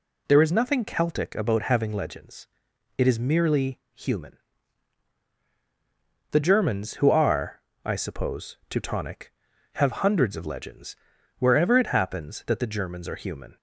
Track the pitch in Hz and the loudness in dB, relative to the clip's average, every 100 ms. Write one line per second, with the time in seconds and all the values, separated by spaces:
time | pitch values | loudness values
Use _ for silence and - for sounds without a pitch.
0 | _ _ - 143 160 185 - 277 214 - | _ _ 4 6 6 2 0 -2 -2 -2
1 | 170 - 85 - 107 113 - 120 110 104 | -2 -2 -4 -2 0 0 2 0 0 -4
2 | 85 - - - - _ _ _ _ - | -4 -8 -18 -20 -20 _ _ _ _ 2
3 | 127 113 123 165 165 147 135 135 _ _ | 2 2 0 2 2 2 0 -6 _ _
4 | - 101 71 _ _ _ _ _ _ _ | -4 -4 -4 _ _ _ _ _ _ _
5 | _ _ _ _ _ _ _ _ _ _ | _ _ _ _ _ _ _ _ _ _
6 | _ _ _ 151 147 208 165 101 107 - | _ _ _ 0 4 2 2 -2 -6 2
7 | 139 147 135 71 76 - _ _ - 98 | 4 4 4 2 -2 -12 _ _ -6 -6
8 | - - 73 69 - - _ 120 - 101 | -6 -4 -4 -4 -10 -18 _ -6 -4 -6
9 | 73 - - _ _ _ _ - 139 - | -6 -12 -18 _ _ _ _ -2 -2 0
10 | 202 208 117 90 82 65 65 57 - - | 0 2 0 0 -8 -8 -10 -14 -18 -18
11 | _ _ _ _ 123 127 180 247 - 117 | _ _ _ _ 2 4 4 2 2 0
12 | 95 90 76 - - 113 117 107 92 90 | 0 -6 -8 -12 -4 -2 -2 -4 -4 -6
13 | 87 82 101 71 58 - | -8 -6 -8 -8 -12 -20